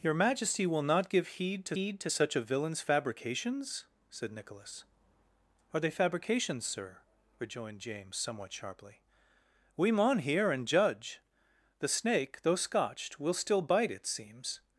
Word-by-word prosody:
"Your 160 -2 +2
Majesty 220 0 +3
will 160 -3 +1
not 160 +6 +3
give 180 0 +1
heed 190 +1 -3
to - - -3
heed 200 +1 -2
to 165 - -4
such 150 -1 +3
a - - +2
villain's 140 +7 -1
fabrications?" 235 - -1 0.3
said - - -8
Nicholas. - - -13 0.9
"Are 160 - +1
they 160 -1 0
fabrications, 180 - 0
sir?" 95 -1 -6 0.4
rejoined 110 -4 -9
James, 100 -3 -9
somewhat 100 -5 -5
sharply. - - -12 0.7
"We 195 +8 +4
maun 225 +6 +5
hear 190 +8 +3
and 125 -3 -2
judge. - - +2 0.6
The - - -1
snake, 135 - +1
though 165 +2 +4
scotched, 170 - -1
will 170 +5 0
still 195 +1 +2
bite, 195 +7 +3
it - - -12
seems. 110 +3 -4
165 Hz, 150 wpm, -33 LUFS, 130-200 Hz, 0.9 s, maun